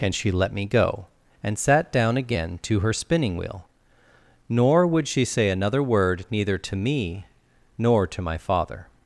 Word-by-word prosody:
And 95 -2 0
she 100 - -1
let 95 +1 0
me 100 0 -5
go, 100 - +1 0.4
and 105 +1 -3
sat 145 +6 +3
down 120 -1 +2
again 90 -10 -3
to 110 -2 0
her 110 +3 +1
spinning 125 - -1
wheel, 90 0 -10 0.8
nor 135 +10 +5
would 160 -4 +1
she 135 -4 +1
say 110 -2 +1
another 100 +9 0
word 95 -7 +1
neither 105 -2 -1
to 100 - -7
me 100 - -3 0.5
nor 115 -4 +3
to 95 - -9
my 80 -1 -4
father." 85 - -3
105 Hz, 170 wpm, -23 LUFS, 95-125 Hz, 0.8 s, nor